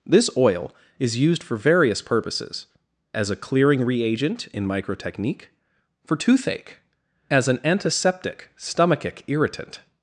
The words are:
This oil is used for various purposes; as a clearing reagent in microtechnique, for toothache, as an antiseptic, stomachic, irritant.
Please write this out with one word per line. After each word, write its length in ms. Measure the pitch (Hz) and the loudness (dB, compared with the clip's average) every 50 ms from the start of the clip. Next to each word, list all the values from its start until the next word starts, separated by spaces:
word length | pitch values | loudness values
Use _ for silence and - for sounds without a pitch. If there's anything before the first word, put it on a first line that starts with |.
| _ | _
This 240 | - 156 208 - - - | 4 4 4 4 2 0
oil 380 | 127 127 113 92 87 73 - _ _ _ _ _ _ | 2 2 4 2 0 -6 -10 _ _ _ _ _ _
is 180 | 139 120 113 | -4 -2 0
used 260 | 120 139 160 170 - - | 2 2 2 2 0 -2
for 140 | - 120 | -8 -8
various 440 | 107 104 143 170 185 160 120 95 - | 0 2 4 4 4 4 2 2 -2
purposes; 680 | - - 120 113 - - - - - - - - - _ _ _ _ _ _ _ _ _ - | -4 -2 -2 -2 -2 -2 -8 -8 -10 -10 -14 -16 -16 _ _ _ _ _ _ _ _ _ -6
as 160 | 110 104 98 | -4 -4 -4
a 60 | 101 | -4
clearing 480 | - - - 135 135 139 143 147 127 120 | -8 -6 -2 2 2 4 4 4 2 0
reagent 640 | 123 127 120 117 113 113 110 135 160 226 240 - | 0 0 0 0 -2 -2 -2 -2 -4 -4 -6 -12
in 180 | - - 104 101 | -12 -8 -4 -4
microtechnique, 800 | 95 98 98 92 - 95 - - 90 - - 98 127 185 - - _ _ _ _ _ _ _ _ _ _ _ _ | -2 -2 -4 -4 -6 -8 -8 -8 -10 -6 -4 -4 -4 -4 -6 -12 _ _ _ _ _ _ _ _ _ _ _ _
for 120 | - 165 | -4 -4
toothache, 640 | 156 - - 254 262 - - 90 - _ - - _ _ _ _ _ _ _ _ _ _ _ | 0 2 2 2 2 2 -4 -6 -6 _ -18 -20 _ _ _ _ _ _ _ _ _ _ _
as 200 | 143 135 120 135 | 0 2 2 2
an 100 | 127 - - | 0 0 0
antiseptic, 880 | 156 180 202 - 170 - - - 185 185 185 - 98 - - - _ _ | 0 0 0 0 -2 -4 0 0 0 0 0 -10 -10 -10 -10 -20 _ _
stomachic, 680 | _ - - - - 170 180 156 - - 87 - - - | _ -14 -6 0 2 2 2 2 0 -2 -8 -10 -10 -8
irritant. 540 | - 139 151 143 101 - - - - - - _ _ _ _ | -4 -2 0 0 -2 -2 -8 -14 -14 -16 -20 _ _ _ _